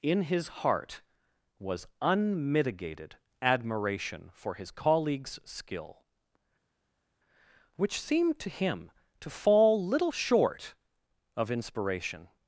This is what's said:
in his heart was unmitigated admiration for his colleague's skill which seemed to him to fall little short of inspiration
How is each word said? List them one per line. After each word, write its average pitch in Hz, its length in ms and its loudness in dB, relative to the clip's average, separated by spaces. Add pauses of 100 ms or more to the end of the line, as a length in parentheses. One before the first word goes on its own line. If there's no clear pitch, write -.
in 180 220 2
his 170 240 -2
heart - 540 -2 (580)
was 95 260 -4 (160)
unmitigated 139 1160 0 (240)
admiration 107 920 -2
for 95 220 -6
his 95 160 -12
colleague's 151 720 0
skill - 600 -12 (1700)
which - 240 -2
seemed 330 400 0
to 185 100 -6
him 104 400 -2 (300)
to 151 100 -12
fall 214 540 6
little 285 280 0
short - 600 2 (640)
of 113 140 -2
inspiration 95 800 -4 (200)